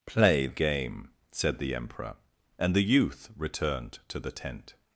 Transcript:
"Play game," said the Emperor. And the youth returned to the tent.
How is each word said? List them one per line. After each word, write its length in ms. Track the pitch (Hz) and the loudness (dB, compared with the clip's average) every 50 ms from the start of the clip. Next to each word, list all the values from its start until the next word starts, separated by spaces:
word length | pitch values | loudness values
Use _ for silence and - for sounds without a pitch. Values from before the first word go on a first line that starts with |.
| _ | _
"Play 420 | - - 113 110 95 80 71 67 | -4 4 6 6 6 6 4 0
game," 640 | 65 - - 80 76 73 69 65 58 50 50 50 - _ _ _ _ | -2 0 0 0 0 2 0 -4 -6 -8 -12 -14 -16 _ _ _ _
said 280 | - - - 78 67 65 | -8 -2 0 0 0 0
the 160 | 69 67 64 | -4 -4 -4
Emperor. 400 | 60 60 57 - - 57 55 50 _ _ _ _ _ _ _ _ - | -6 -6 -10 -10 -10 -10 -10 -10 _ _ _ _ _ _ _ _ -2
And 160 | 92 92 90 | 0 2 4
the 80 | 101 | 2
youth 460 | 101 101 127 139 110 71 69 - - - 113 | 4 6 4 4 4 2 -2 -10 -18 -20 -10
returned 640 | 71 78 78 - - 80 76 69 64 58 55 - - _ _ | -6 -6 -6 -4 -2 -2 -2 -2 -4 -6 -10 -14 -18 _ _
to 100 | - - | -10 -8
the 120 | 65 67 | -8 -8
tent. 440 | - - - 69 60 55 - - - _ _ _ _ | -10 -8 -10 -10 -10 -12 -16 -20 -20 _ _ _ _